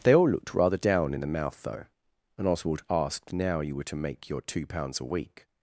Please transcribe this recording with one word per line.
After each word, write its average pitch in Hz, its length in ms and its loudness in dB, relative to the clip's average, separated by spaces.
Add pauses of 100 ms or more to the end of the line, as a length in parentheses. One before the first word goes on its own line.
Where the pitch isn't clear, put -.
They 123 120 8
all 170 140 6
looked - 260 -2
rather 90 220 4
down 90 360 2
in 67 80 -4
the 69 80 -4
mouth, 76 360 -4
though, 57 220 -10 (520)
and 98 100 -2
Oswald 82 420 0
asked 80 440 -2
now 90 260 -2
you 73 160 -4
were 71 80 -6
to - 140 -8
make 73 320 -8
your 71 120 -6
two - 240 -6
pounds 69 360 -8
a 64 40 -8
week. 69 440 -8 (140)